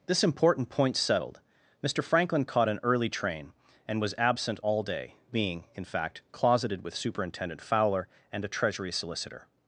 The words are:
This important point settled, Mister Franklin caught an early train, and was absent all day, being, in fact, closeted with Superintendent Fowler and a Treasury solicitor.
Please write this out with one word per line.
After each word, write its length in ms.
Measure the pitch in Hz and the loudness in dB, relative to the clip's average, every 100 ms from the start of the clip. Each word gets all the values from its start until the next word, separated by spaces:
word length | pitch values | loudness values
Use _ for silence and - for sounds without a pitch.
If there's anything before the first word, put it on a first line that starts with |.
| - | 0
This 160 | 180 | 2
important 460 | 190 135 165 160 123 | 2 6 4 4 -2
point 280 | - 131 113 | 2 2 2
settled, 440 | - 101 64 - _ _ _ _ | 2 2 0 -10 _ _ _ _
Mister 180 | 143 - | -2 -2
Franklin 440 | - 165 175 156 | 2 2 4 0
caught 240 | 131 120 110 | 2 2 2
an 100 | 107 | 2
early 280 | 120 123 117 | 2 2 0
train, 420 | - 98 80 71 _ _ _ - | -2 -4 -4 -10 _ _ _ -4
and 140 | 110 | -2
was 140 | 107 107 | -2 2
absent 420 | 120 120 - 107 | 2 2 -2 -2
all 200 | 107 107 | 0 0
day, 320 | 101 80 62 - _ | -2 -6 -8 -16 _
being, 340 | 117 101 85 - | -2 0 -4 -10
in 100 | - | -12
fact, 360 | 87 90 80 - _ | -6 -4 -4 -8 _
closeted 520 | - 120 120 117 95 | 0 2 4 0 -6
with 120 | 85 | -8
Superintendent 680 | - 120 107 90 - 90 78 | -6 -6 -4 -6 -6 -8 -8
Fowler 460 | - 110 107 95 87 _ _ | -2 2 2 0 -4 _ _
and 140 | 104 | -8
a 40 | 101 | -6
Treasury 440 | - 110 98 92 | -2 -2 -2 -6
solicitor. 560 | - 85 82 - - - _ | -6 -8 -8 -10 -14 -18 _